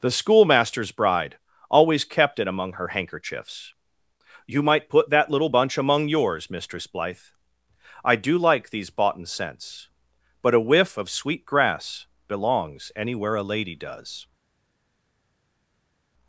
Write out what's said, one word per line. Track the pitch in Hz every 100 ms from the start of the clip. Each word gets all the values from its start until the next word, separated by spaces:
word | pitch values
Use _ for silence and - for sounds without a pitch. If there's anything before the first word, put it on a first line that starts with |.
The | 127
schoolmaster's | - - 220 185 131 117 - 104
bride | - 104 90 80 - _ _ _
always | 143 160 147
kept | - - 147 -
it | 98
among | 95 92
her | 92 87
handkerchiefs. | 98 87 82 - 58 - - - _ _ _ _ _ _ - -
You | 143
might | 147 151 -
put | 147 160
that | 147 -
little | 139 156
bunch | 123 131 -
among | 135 147 151
yours, | 156 110 80 -
Mistress | 90 - 87 -
Blythe. | 90 87 - _ _ _ _ _ _ _ -
I | -
do | 117 110 175
like | 170 139 -
these | 110 90
boughten | - 101 -
scents | 85 - 85 64 - - - _ _ _ _ _
but | 123
a | 117
whiff | 113 160 190 -
of | 95
sweet | - 139 -
grass | - 143 123 78 - - - _ _
belongs | 101 107 123 80 69 -
anywhere | 110 110 120 104
a | 107
lady | 98 107 95
does." | 76 71 64 - - - _ _ _ _ _ _ _ _ _ _ _ _ _ _ _ _ _ _ _